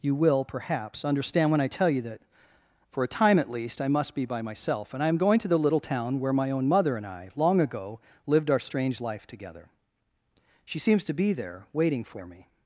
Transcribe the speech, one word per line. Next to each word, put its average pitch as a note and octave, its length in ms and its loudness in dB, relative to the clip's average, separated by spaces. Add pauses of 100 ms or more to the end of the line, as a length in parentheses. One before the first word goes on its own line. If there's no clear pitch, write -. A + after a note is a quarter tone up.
You C#3+ 140 0
will, C#3+ 280 2
perhaps, B2 640 -6
understand D3 460 2
when D3+ 100 4
I C3+ 60 0
tell F3+ 220 0
you C3+ 120 0
that, A2+ 200 -10 (680)
for C3 160 -2
a - 80 -8
time G#3 260 6
at C#3 100 -2
least, A#2 300 -6
I C3+ 80 -2
must C#3+ 280 -2
be C3+ 100 -2
by A#2 160 -4
myself, A2 520 -6
and C3 80 -6
I D3+ 60 0
am E3 100 2
going G3+ 220 4
to A3 80 -4
the E3+ 120 4
little D3+ 200 4
town B2+ 400 -2
where C3+ 140 -2
my C3+ 180 0
own C3 160 0
mother D#3 300 2
and G#2 100 -8
I, F#2 300 -14
long F3 240 4
ago, A2+ 400 -4 (240)
lived D3+ 240 2
our C3+ 100 4
strange C3 400 -2
life A2+ 260 -8
together. F2 440 -16 (960)
She - 140 -8
seems G#3+ 260 4
to D#3 80 -2
be F#3+ 180 0
there, G2 400 -8
waiting D3 320 0
for G2 220 -12
me. F2+ 220 -18 (180)